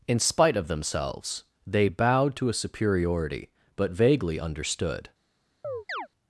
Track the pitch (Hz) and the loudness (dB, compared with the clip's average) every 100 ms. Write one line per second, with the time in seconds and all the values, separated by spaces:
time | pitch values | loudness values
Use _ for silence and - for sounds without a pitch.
0 | - 120 - - 165 104 80 78 73 78 | 0 0 0 4 4 4 -2 -4 -2 -4
1 | 69 - - - _ _ - 104 101 85 | -4 -6 -10 -12 _ _ -2 2 2 4
2 | 117 131 143 135 127 107 92 - 107 92 | 2 4 2 0 -2 -2 -6 -2 0 2
3 | 85 87 76 65 - _ _ - 98 90 | 2 0 -2 -6 -10 _ _ -4 -4 4
4 | 117 147 90 80 82 76 - - 87 55 | 4 4 0 -4 -6 -6 -6 -4 -4 -4
5 | - _ _ _ _ _ 587 494 415 539 | -12 _ _ _ _ _ -10 -10 -10 -10
6 | 339 _ | -12 _